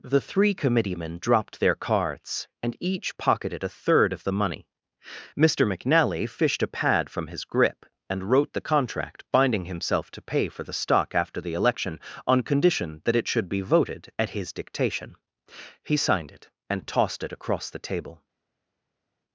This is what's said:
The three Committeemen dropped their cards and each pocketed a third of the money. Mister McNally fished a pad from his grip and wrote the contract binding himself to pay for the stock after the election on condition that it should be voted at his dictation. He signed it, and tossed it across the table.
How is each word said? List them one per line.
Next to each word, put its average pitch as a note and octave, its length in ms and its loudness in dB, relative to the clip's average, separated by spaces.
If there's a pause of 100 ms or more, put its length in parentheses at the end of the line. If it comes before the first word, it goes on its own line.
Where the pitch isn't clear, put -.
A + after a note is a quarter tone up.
The C3 180 2
three G3+ 340 2
Committeemen F2+ 640 0
dropped A#2 400 2
their F2+ 160 4
cards F2 720 -2 (160)
and A#2+ 160 -2
each - 400 -4
pocketed F#2+ 440 0
a F#2+ 60 -4
third B2+ 420 2
of F2 120 -8
the G2 80 0
money. G2 340 -2 (680)
Mister C#3+ 320 4
McNally A2 600 0
fished - 340 -2
a G#2 60 -2
pad G2 400 0
from E2 180 -6
his D#2+ 160 -10
grip - 420 0 (240)
and F#2+ 220 -4
wrote C#3 220 2
the - 140 -6
contract A#2+ 680 -2
binding B2+ 320 2
himself F2 460 -4
to - 100 -14
pay C3+ 260 -2
for - 160 -10
the - 160 -8
stock G2 360 0
after F2 260 0
the E2 120 -6
election F#2 460 0 (300)
on B2+ 140 4
condition C3+ 600 0
that A#2 140 2
it A#2+ 100 0
should G2 220 -2
be G2 100 0
voted G2 600 0
at A2 180 -2
his F#2 140 -6
dictation. - 640 -4 (680)
He D3+ 140 0
signed F2+ 340 0
it, - 200 -20 (200)
and G2 160 -2
tossed - 380 0
it - 80 -6
across - 360 -4
the - 140 -10
table. E2+ 400 -6 (1120)